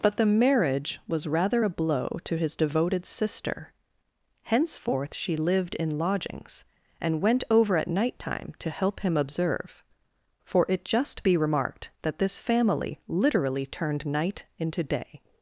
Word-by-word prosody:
But 210 0 +3
the 225 - +4
marriage 210 - +3
was 160 -1 -2
rather 190 +9 +2
a 210 - +3
blow 160 -6 -1
to 165 - -2
his 160 -1 -1
devoted 165 +4 +1
sister: 215 0 -3 0.7
henceforth 225 - 0
she 170 -4 -2
lived 175 +3 0
in 155 -2 -2
lodgings, 190 +3 -3 0.4
and 160 -2 0
went 235 +6 +3
over 225 -5 +6
at 160 - 0
night 205 +9 0
time - - -6
to 165 - -4
help 195 +5 -2
him 175 -5 +1
observe. 150 +3 -2 0.6
For 180 -2 +3
it 185 -1 0
just 240 +2 0
be 185 -3 +5
remarked 150 -4 0
that 155 - -3
this 195 0 +2
family 235 -4 +1
literally 135 - +1
turned 150 +1 -4
night 150 +7 -2
into 165 +1 -2
day. 140 - -5
175 Hz, 150 wpm, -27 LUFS, 155-205 Hz, 0.7 s, over